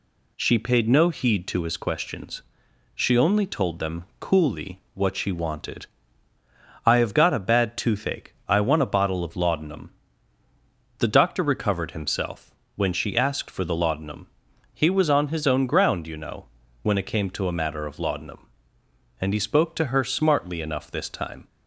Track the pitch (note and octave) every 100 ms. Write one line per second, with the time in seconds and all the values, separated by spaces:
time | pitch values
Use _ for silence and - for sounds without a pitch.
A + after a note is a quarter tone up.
0 | _ _ _ - - A#2 - B2 A2 C#3
1 | F3 - B2 G2+ - F#2 E2 - - D#2+
2 | - F2 - - _ _ _ _ _ -
3 | - A#2+ D#3 G#3 F#3+ - F#2 E2 D#2+ E2
4 | F2 _ - F#3+ D#3 D#2+ - F#2 _ -
5 | F#2+ - G2+ E2+ E2 D2+ - - - _
6 | _ _ _ _ _ _ - - - A#2+
7 | A#2 A2 F3 C3 F#2+ A#2+ A#2 - A#2+ G#2
8 | - E2 - _ - G2+ G#2 D#3+ A2+ G2
9 | G2 F#2 E2+ F2 F2 D#2 D2+ D2 - _
10 | _ _ _ _ _ _ _ _ _ _
11 | A#2 B2+ - - D3 C3 - F2 E2 E2
12 | D2+ - E2+ - - _ _ - G2 F2+
13 | G#2 A2+ C3+ - - - F2 E2+ E2+ D2+
14 | D2+ D2+ - _ _ _ _ - D#3+ F#3+
15 | D#3+ C#3+ D3 D#3 C#3+ C3 B2+ D#3 F#3+ F#2
16 | D#2+ D#2 D#2 - - _ _ _ G#2+ G2+
17 | - A2 G2 - F#2 F2 D#2 D2+ D2+ D2
18 | D#2+ D2 D2+ C#2+ _ _ _ _ _ _
19 | _ _ G2 G#2 - D3 E3+ - C#3+ C3+
20 | B2 - D#3 C#3+ F2+ E2+ D#2 D2+ - D#2+
21 | - - - C2 - _